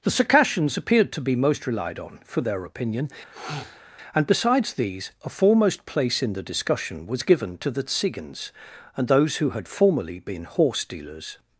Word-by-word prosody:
The - - +1
Circassians 250 - +4
appeared 230 -3 +3
to 155 - -6
be 130 -1 0
most 140 +3 +1
relied 100 -9 -4
on - - -14
for - - -4
their 95 -3 -4
opinion, 120 +8 -5 1.0
and 155 -1 +3
besides 235 +4 +2
these 95 -7 -5
a - - -7
foremost 205 -1 +4
place 130 -3 0
in 115 -6 -1
the 95 - -6
discussion 80 -3 -3
was 125 +1 -4
given 110 - +3
to 145 - -2
the 135 +1 -4
Tsigans, 75 - -4 0.5
and 125 -2 -1
those 145 +3 +4
who 145 -4 0
had - - -8
formerly 165 - +2
been 90 -4 -9
horse - - +1
dealers. 75 +2 -12
130 Hz, 170 wpm, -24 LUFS, -, 1.0 s, Circassians